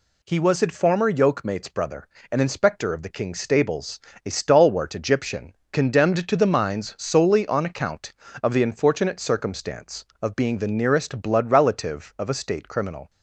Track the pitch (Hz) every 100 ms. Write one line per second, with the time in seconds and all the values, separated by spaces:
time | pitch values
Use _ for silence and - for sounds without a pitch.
0 | _ _ - 170 175 180 190 - 170 185
1 | 220 147 139 139 101 95 - - 80 73
2 | - - - 123 135 - 202 - 101 82
3 | 95 - 98 87 - 139 117 78 67 -
4 | - - 101 - - 143 165 90 76 87
5 | 82 135 - - 62 _ _ - 135 135
6 | 160 180 180 185 202 147 101 104 104 -
7 | - 160 170 214 208 135 170 - 95 76
8 | - _ - - 117 123 117 110 147 147
9 | 185 - - 113 101 95 - 62 - -
10 | - _ 113 107 120 113 104 110 120 147
11 | - 113 107 110 117 131 143 104 85 73
12 | - - 104 135 - 80 - - 98 73
13 | - _